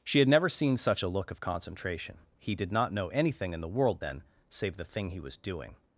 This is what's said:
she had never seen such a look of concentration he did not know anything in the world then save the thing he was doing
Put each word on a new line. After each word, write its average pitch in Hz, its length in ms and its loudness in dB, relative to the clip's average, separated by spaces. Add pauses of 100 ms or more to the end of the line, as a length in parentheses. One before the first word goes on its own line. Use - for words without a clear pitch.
she - 160 4
had 135 80 8
never 156 220 6
seen 135 280 2
such 107 260 2
a 95 40 0
look 92 240 -2
of 92 80 -10
concentration 87 760 -6 (220)
he 107 160 -4
did 92 160 -2
not 110 220 2
know 98 160 -2
anything 127 440 0
in 82 80 -6
the 82 60 -6
world 117 340 0
then 69 240 -6 (260)
save 95 280 -4
the 85 80 -8
thing 98 240 -6
he 87 100 -8
was 71 180 -12
doing 71 380 -8 (220)